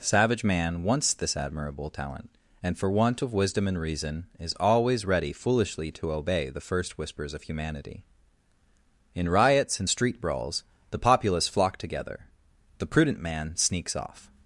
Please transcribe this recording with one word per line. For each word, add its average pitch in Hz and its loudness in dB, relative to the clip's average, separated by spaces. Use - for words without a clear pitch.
Savage 113 4
man 85 0
wants 120 2
this - -2
admirable 71 -6
talent; 69 -10
and 90 -2
for 98 -2
want 117 2
of 127 -4
wisdom 98 2
and 92 -2
reason, 80 -4
is 82 -6
always 117 2
ready 87 0
foolishly 95 0
to 82 -6
obey 76 -2
the 67 -8
first - -4
whispers 76 -8
of 76 -10
humanity. 78 -8
In 87 0
riots 131 4
and 95 -2
street - 0
brawls 69 -4
the - -6
populace 113 4
flock 95 0
together, - -8
the 95 -4
prudent 147 4
man 80 -4
sneaks - -2
off. - -8